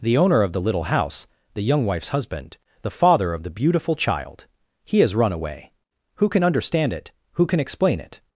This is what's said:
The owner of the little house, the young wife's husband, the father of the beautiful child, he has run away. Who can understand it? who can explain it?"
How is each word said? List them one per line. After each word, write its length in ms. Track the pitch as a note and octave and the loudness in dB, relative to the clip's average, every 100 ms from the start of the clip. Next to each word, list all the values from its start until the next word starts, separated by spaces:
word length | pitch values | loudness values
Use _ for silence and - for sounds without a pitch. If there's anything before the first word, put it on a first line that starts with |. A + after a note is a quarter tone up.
The 160 | A2 B2 | 2 4
owner 240 | F#3+ C3+ | 4 4
of 100 | G2 | 2
the 100 | F2+ | 0
little 240 | F#2+ F#2 | -2 -2
house, 420 | D#2 D3+ D2 - - _ _ | -2 -2 -2 -6 -10 _ _
the 80 | G#2+ | -6
young 240 | G#2 D3 | -2 0
wife's 220 | A2 F2 - | 0 -4 -4
husband, 500 | C#3+ - D#2 C2+ - _ _ | -6 -6 -10 -12 -20 _ _
the 80 | A2+ | -10
father 440 | - F3 D#3 F#2 | 2 4 4 2
of 100 | E2+ | -4
the 80 | F2 | -8
beautiful 440 | F2+ D3 E3 - | -2 0 0 -2
child, 520 | D#3 - D#2 C2 - - _ _ _ | -2 -2 -2 -6 -18 -20 _ _ _
he 160 | - G#3+ | -2 2
has 140 | B2+ | 2
run 180 | G#2 A2+ | 2 0
away. 420 | E2 D#2 C#2+ - _ _ _ _ | 0 -8 -10 -18 _ _ _ _
Who 140 | _ G#3 | _ 0
can 140 | F#3+ | 2
understand 480 | F3 C#3+ - D#3+ D3 | 2 0 0 -2 -2
it? 200 | E2 - _ _ | -4 -12 _ _
who 100 | - | -2
can 160 | E3+ F3 | 0 0
explain 380 | C3+ - F#3 F2+ | -2 0 0 0
it?" 220 | - - _ | -8 -20 _